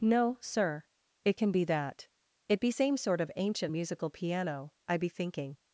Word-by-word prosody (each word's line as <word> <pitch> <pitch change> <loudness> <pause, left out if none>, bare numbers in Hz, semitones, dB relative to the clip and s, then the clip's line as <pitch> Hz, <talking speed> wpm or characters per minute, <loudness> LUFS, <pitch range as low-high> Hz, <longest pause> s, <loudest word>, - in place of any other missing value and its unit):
"No, 235 +2 +5
sir; 165 -11 0 0.4
it 200 -1 +4
can 215 -3 +2
be 185 -2 +3
that. 150 -6 -1 0.4
It 205 -2 +4
be 245 - +4
same 270 +3 +3
sort 190 -9 +1
of 160 - -4
ancient 185 -3 0
musical 165 0 -3
piano, 165 -5 -3 0.2
I 175 - +3
be 175 +1 0
thinking." 165 -6 -5
180 Hz, 180 wpm, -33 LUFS, 160-210 Hz, 0.4 s, No